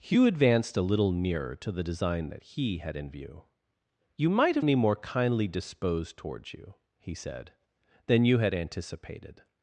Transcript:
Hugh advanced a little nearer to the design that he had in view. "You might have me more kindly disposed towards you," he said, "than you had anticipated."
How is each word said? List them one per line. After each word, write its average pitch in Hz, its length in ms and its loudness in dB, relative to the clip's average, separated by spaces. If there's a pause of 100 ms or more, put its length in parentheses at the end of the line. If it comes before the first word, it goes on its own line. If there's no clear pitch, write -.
Hugh 247 220 4
advanced 131 520 4
a 101 40 2
little 101 300 2
nearer 85 460 -2
to - 140 -8
the 90 120 -4
design 85 460 -2
that 69 120 -14
he 110 380 -6
had 78 160 -10
in 71 160 -8
view. 71 320 -16 (720)
"You 156 140 2
might 285 240 2
have 285 100 0
me 143 100 4
more 110 220 2
kindly 120 500 -2
disposed 85 720 -4
towards - 380 -12
you," 95 180 -20 (260)
he - 140 -12
said, 64 400 -12 (540)
"than 120 180 6
you 120 140 6
had 101 160 2
anticipated." 80 880 -10 (200)